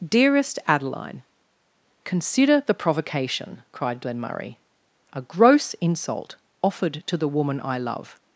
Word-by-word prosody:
"Dearest 275 - +4
Adeline, 145 -4 -1 0.8
consider 270 - +3
the 240 -6 +1
provocation," 150 - -3
cried 120 0 -5
Glenmurray; 120 -2 -8 0.6
"a, 135 - -8
gross 235 - +5
insult 170 -1 -3 0.3
offered 175 -5 -1
to 175 - -1
the 155 -2 -1
woman 140 -1 -2
I 130 -1 -4
love 120 -2 -8
160 Hz, 115 wpm, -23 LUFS, 135-210 Hz, 0.8 s, gross